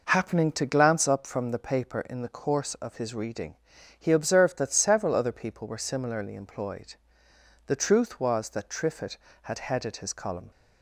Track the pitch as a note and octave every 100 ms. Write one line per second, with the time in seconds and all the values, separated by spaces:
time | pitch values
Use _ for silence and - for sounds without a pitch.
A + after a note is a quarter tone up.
0 | - F#3 F3+ E3+ D#3+ - C#3 D3 D3+ E3
1 | - C#3 - C3 B2 A#2 - C3 A#2+ -
2 | - B2 A#2+ - - D3 C3+ - A2+ -
3 | A2+ A#2 A2 A#2 D#2+ - _ - - _
4 | - D#3+ D#3 F#3 F3+ - C#3 - - G#3+
5 | G3 A2+ B2 - A2+ - A2 A2 - C3+
6 | B2+ A2+ G2+ G2+ G2+ - G2+ F2+ F#2+ -
7 | _ _ _ _ _ _ - C#3 - G#3+
8 | A#3+ - B2+ A2+ A2 G#2+ - - D#3+ -
9 | G2+ - - - - A2+ - B2+ A#2 -
10 | G2+ - G#2 F2+ G2 _ _ _